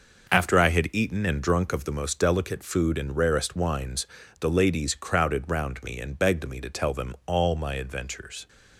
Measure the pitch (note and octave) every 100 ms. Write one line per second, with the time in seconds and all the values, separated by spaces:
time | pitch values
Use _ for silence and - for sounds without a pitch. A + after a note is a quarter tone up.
0 | _ _ - F2+ F2+ F#2 E2+ E2+ D#2 A2
1 | A2 G2+ G#2 D2 D2+ F2 F2+ C2+ C#2 C#2+
2 | C#2+ - F2 F2+ F2+ E2 - F#2 E2 D#2
3 | C#2+ C#2+ E2 D2+ - F2 E2+ C#2+ C2 B1
4 | - - - - D#2+ F2 F#2+ E2 C#2+ -
5 | - F2+ D#2 C#2+ C#2+ E2 C#2+ C2 B1 B1
6 | C2 C#2 F#2 E2 C2+ B1+ B1+ - D2+ C2+
7 | B1+ B1 - F2 F2 D#2+ D2 C2+ C2 C2
8 | C2+ - - - - - _